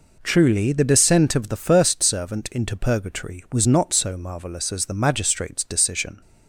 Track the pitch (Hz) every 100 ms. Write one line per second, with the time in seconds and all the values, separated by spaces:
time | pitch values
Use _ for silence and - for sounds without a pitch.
0 | _ _ - 175 151 101 110 147 135 135
1 | - 170 151 139 104 107 - 175 165 -
2 | - 95 90 107 - 123 107 101 123 113
3 | 95 - - 90 - 123 120 147 - -
4 | 101 90 90 87 90 85 - 95 - 98
5 | 131 131 98 - 87 - - 87 - 90
6 | - - _ _